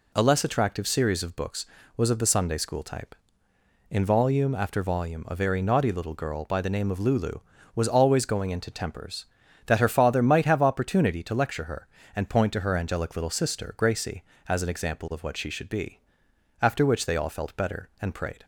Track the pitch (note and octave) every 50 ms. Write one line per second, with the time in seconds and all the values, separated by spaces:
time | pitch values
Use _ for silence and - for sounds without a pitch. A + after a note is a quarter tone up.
0 | _ _ _ G#2+ A2 C3 C#3+ C#3+ - D3 - - G#2+ G2+ - - G2+ - - C#3
1 | B2+ A2 F#2+ F2 - E2+ - - D2+ - - - - _ - - - _ _ -
2 | A#2+ A#2 A#2+ A2+ A2+ - - G#2 F2+ E2 D#2+ D2+ - - - D#2 D2+ - - -
3 | - _ - _ _ _ _ _ _ _ _ _ _ _ _ _ _ _ - G2+
4 | G2 F#2+ G#2+ A2 B2 C3 C3+ C#3 C#3 C#3 C3 F#2+ G2+ - - G#2 F#2 F#2+ F2 F2
5 | F2 E2 D#2+ D#2+ E2 - F2 F2 G2 F#2+ F#2+ F#2 F#2+ G2+ A#2 C#3+ C#3 A#2 F2+ F2
6 | D#2+ D#2+ D#2+ - D#2+ D#2 D2+ D2+ D#2 _ F#2+ F#2+ F#2 F#2+ G2 G#2 G2+ G2+ F#2 F2+
7 | G2+ B2 C#3 A#2 E2 - - - _ _ _ _ - _ _ A#2 A2+ A2 - B2+
8 | C3 C3+ C3+ C3+ - - A2 G2+ F#2+ F#2 F2+ F2+ - - - - - D#2 - -
9 | - - - - - _ _ _ _ _ _ _ _ - A2+ G#2 A#2+ A2 - -
10 | B2+ B2 A#2 C3 A#2+ B2+ D3+ E3 D#3 D3+ D3+ C3+ C#3+ C3+ - - B2+ - - F#3+
11 | D#3+ G2 E2 E2+ E2 - A2+ A#2+ C#3 - - - D#2+ D#2+ D#2 - - _ _ _
12 | - - - G#2 G2 - - A#2 A2 G#2+ - G#2+ F#2+ G2+ F#2 F2 E2+ D#2+ F2+ E2+
13 | E2 D#2 - E2 E2 E2 - - E3 - - - - - - - A2 A2+ A2+ -
14 | - - - F2+ _ _ _ _ _ - F#2 F2+ F2+ E2+ F2 - - D#2+ D#2+ -
15 | E2 D#2+ D#2+ D#2 - D2+ C#2 - - D#2 - - - - - G#2 - - - _
16 | _ _ _ _ _ _ _ _ _ _ _ _ - A#2 - - C#3+ C#3 A#2+ -
17 | - - E2+ D#2+ D2+ D#2 - - D2+ - - - F#2+ F2+ - - - _ _ _
18 | G#2+ G2 F2+ - - - - _ -